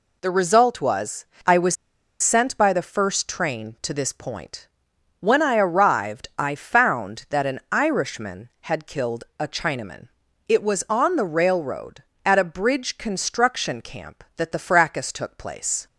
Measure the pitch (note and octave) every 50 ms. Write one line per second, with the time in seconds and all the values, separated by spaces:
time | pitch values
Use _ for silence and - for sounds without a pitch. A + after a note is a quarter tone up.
0 | _ _ _ _ - F#3 F3 F#3+ F#3 E3 G#3 A3+ B3 B3 - - C#3+ B2 G#2 G2
1 | D3+ G#2+ - - - _ _ - - - F3+ F3+ F3 F#3 E3+ - _ _ _ _
2 | _ _ _ _ - - - A3+ A#3+ C4 - - G#3+ G3+ F#3 F3 F3 - - G#3
3 | G3 G3 F#3+ - - - - - F3+ D3+ B2 A2 A2 A2 A2 _ - - D3 C#3+
4 | C3+ - - _ - C3+ A2+ F#2 C#2+ - - - - _ _ _ _ _ _ _
5 | _ _ _ _ - F#3+ B3+ D4 - C#4+ A#3+ A3 G3 F3 D#3+ F#3 G3+ F#3 C#3 A2+
6 | G2+ G#2+ G#2+ B2 - - _ - C#3+ C#3+ D3 - - - - A#3+ B3 A3+ C#3 B2
7 | G#2 - G#3 - - _ D3 D3 C#3 C#3 C3 - _ _ - A3+ C#4+ D#4+ D4 F#3+
8 | C#3 - - - A2 G2+ F2+ F#2 A2+ - _ _ - - E3 D#3 D3+ - - D3
9 | B2 A#2+ A#2 A#2 - _ _ - D3+ D3+ - - - E3+ C#3+ B2 G#2+ F#2 - -
10 | - - _ _ _ _ _ _ _ - A3 - G3 G#3 G3+ - - - G#3+ A#3
11 | C#4 E4+ F#4 D4+ G#3+ E3+ D3 D#3+ E3+ F#3 F#3 F3 D3+ C3 G2 B1 G#1+ - _ -
12 | _ _ _ _ _ F#3+ G3 G3 F#3 E3+ - F#3 G3 A#3+ C#4 C#4 B3 - - -
13 | - A3+ F#3+ F3+ - - - - A#3 B3+ - - - - C3+ A2+ _ - - G2+
14 | E2 D#2 - _ - _ _ - E3 E3 - D#3+ - - F#3 F3 E3 D3+ - C#3+
15 | B2+ - - - B2+ - _ - - F#2 D2 - - - - - - _ _